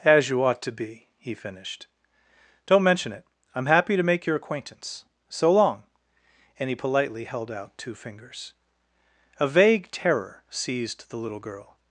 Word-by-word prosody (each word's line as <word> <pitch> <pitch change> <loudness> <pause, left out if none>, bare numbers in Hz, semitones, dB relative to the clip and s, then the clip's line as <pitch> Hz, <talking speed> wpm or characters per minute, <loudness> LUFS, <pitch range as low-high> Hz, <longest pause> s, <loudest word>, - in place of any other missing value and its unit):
"As 150 -4 +7
you 130 -1 0
ought 125 -2 +1
to - - -5
be," 115 0 -11
he 120 -4 -9
finished. 95 -2 -12 0.8
"Don't 195 +1 +6
mention 180 -9 +3
it. 100 - -15 0.3
I'm 130 +1 -5
happy 175 +6 +5
to 180 - +2
make 175 0 +1
your 160 - +1
acquaintance. 145 -3 -9 0.2
So 165 +1 +2
long," 195 - +4 0.7
and 130 - -4
he 125 - -2
politely 130 -3 -2
held 115 -2 -8
out 100 -2 -12
two 120 - -11
fingers. 110 +2 -14 0.9
A 145 - +2
vague 190 +7 +5
terror - - -2
seized 120 -4 -6
the - - -10
little 110 -2 -8
girl. 105 -1 -15
130 Hz, 160 wpm, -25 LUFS, 115-165 Hz, 0.9 s, As